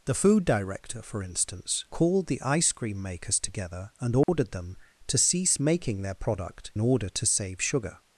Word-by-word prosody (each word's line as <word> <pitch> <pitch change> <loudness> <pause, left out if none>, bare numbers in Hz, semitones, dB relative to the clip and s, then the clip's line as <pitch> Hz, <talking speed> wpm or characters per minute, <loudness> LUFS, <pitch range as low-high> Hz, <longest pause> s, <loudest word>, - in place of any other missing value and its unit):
The 135 - -1
food 200 0 +5
director, 110 - -3
for 105 - -8
instance, 90 -2 -2
called 180 +3 +2
the 140 -5 -4
ice 145 +6 +4
cream 105 -5 -7
makers 95 +1 -1
together 90 +2 -8
and 120 -1 -3
ordered 145 +1 +3
them 95 0 -11 0.3
to - - 0
cease 180 -2 +5
making 140 - 0
their 95 -1 -7
product - - -7
order 115 -3 +1
to 95 +5 -3
save 95 -4 +2
sugar. - - -2
115 Hz, 170 wpm, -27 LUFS, 95-150 Hz, 0.3 s, food